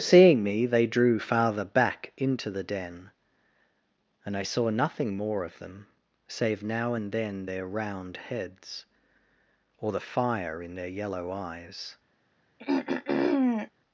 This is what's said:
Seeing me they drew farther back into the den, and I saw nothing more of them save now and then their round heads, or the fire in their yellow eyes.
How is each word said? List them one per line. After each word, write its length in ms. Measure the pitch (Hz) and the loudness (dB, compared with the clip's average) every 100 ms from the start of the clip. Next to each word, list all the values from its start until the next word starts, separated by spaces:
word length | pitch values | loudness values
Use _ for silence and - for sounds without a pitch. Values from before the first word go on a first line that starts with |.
Seeing 400 | - 180 185 131 | 10 10 10 8
me 240 | 101 104 | 2 0
they 220 | 120 120 117 | 2 4 4
drew 320 | 120 123 110 | 4 4 4
farther 440 | - 117 117 104 | 2 2 2 0
back 480 | 95 127 113 - - - | 0 2 2 0 -14 -4
into 320 | 135 127 110 | -2 -2 -4
the 140 | 95 | -6
den, 480 | 87 101 90 87 95 _ _ _ _ _ _ _ _ _ _ _ | -6 -6 -8 -14 -20 _ _ _ _ _ _ _ _ _ _ _
and 100 | - | -8
I 60 | 98 | -6
saw 300 | 98 - 117 | -4 0 0
nothing 440 | 110 151 - 123 | 0 -2 -2 -6
more 280 | 98 107 104 | -4 -4 -4
of 160 | 85 - | -6 -10
them 260 | 90 95 104 _ _ _ _ | -16 -16 -20 _ _ _ _
save 360 | - 113 104 | -4 -2 -2
now 320 | 104 113 120 | -4 -2 -2
and 180 | 117 104 | -4 -4
then 380 | 113 107 98 95 | -4 -4 -6 -6
their 180 | 92 | -8
round 540 | 92 104 104 98 92 87 | -6 -6 -6 -6 -10 -14
heads, 680 | - 123 92 95 - - - _ _ _ _ _ _ _ _ _ | -8 -8 -8 -12 -16 -16 -16 _ _ _ _ _ _ _ _ _
or 140 | 107 | -6
the 80 | 98 | -4
fire 600 | - - 123 113 85 80 | -4 -2 0 -2 -4 -8
in 140 | 87 | -10
their 160 | 90 90 | -10 -8
yellow 400 | 95 104 92 87 | -6 -6 -6 -6
eyes. 640 | 98 90 85 87 - - - _ _ _ _ _ _ - 269 - - - 277 - 285 254 226 220 _ _ | -6 -8 -10 -14 -14 -16 -16 _ _ _ _ _ _ -4 -4 -2 -6 -2 0 2 2 2 0 -6 _ _